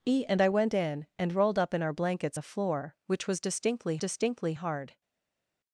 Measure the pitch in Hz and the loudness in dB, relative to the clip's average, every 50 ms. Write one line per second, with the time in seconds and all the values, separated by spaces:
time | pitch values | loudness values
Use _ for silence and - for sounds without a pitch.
0 | _ 247 254 269 247 - 196 185 190 190 196 208 220 220 214 196 175 156 147 147 | _ 2 2 2 2 2 4 4 4 4 6 4 2 2 2 0 0 0 -2 -4
1 | 156 _ _ - 185 175 170 190 202 214 202 196 180 - - 170 165 156 147 170 | -8 _ _ -2 -2 0 2 4 2 4 4 2 0 2 0 -2 0 -2 0 0
2 | 175 180 180 175 - 147 - 151 - - - 202 202 190 156 139 135 147 _ _ | 0 0 0 0 -2 -4 -4 -6 -10 -8 -4 -2 0 0 0 -2 -2 -6 _ _
3 | _ - 185 - - - 190 170 - 196 - - - 220 240 233 - 175 160 156 | _ -4 -2 -2 0 -4 -4 -2 -2 -4 -4 0 -2 -2 -2 0 -2 -4 -2 -2
4 | 214 185 - - - 240 240 - - 165 160 151 185 170 156 143 139 131 - _ | -2 -4 -2 0 -2 -2 0 -2 -2 -2 -2 -2 -4 -4 -4 -4 -6 -10 -16 _
5 | _ _ _ _ _ _ _ _ _ _ _ _ _ _ | _ _ _ _ _ _ _ _ _ _ _ _ _ _